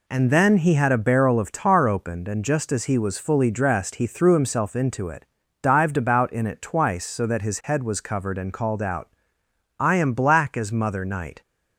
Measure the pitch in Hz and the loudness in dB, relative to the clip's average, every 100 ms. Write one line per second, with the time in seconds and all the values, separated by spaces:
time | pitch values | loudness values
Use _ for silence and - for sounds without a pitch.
0 | _ 131 127 151 202 208 165 147 143 123 | _ 0 2 4 4 4 4 4 4 2
1 | 107 131 135 117 101 - 202 185 127 98 | 2 4 4 2 -2 -4 2 4 4 0
2 | - 85 90 104 107 151 - 127 - 127 | -4 -8 -6 -4 -2 -2 -2 -4 0 0
3 | 107 - - 147 123 110 135 110 92 - | 0 -4 -2 2 2 2 0 0 -2 -6
4 | 120 - 175 170 135 123 104 120 131 - | -6 2 4 4 2 -2 -4 -2 -4 -4
5 | 87 73 _ _ _ _ 135 139 160 143 | -8 -10 _ _ _ _ 2 4 2 0
6 | 120 123 123 117 110 - - 165 143 90 | 0 2 0 -2 -4 -6 -6 -2 -2 -2
7 | - - 117 113 107 98 - 151 117 101 | -8 -6 -2 -2 -4 -6 -4 -4 -2 -6
8 | - 104 95 95 92 - 113 107 101 85 | -6 -6 -4 -6 -6 -6 -4 -4 -4 -6
9 | - _ _ _ _ _ _ _ 143 180 | -10 _ _ _ _ _ _ _ 0 2
10 | 143 120 131 160 147 123 104 113 110 95 | 0 0 4 2 2 -6 -4 -2 -2 -4
11 | 95 98 80 - _ _ _ | -6 -6 -8 -14 _ _ _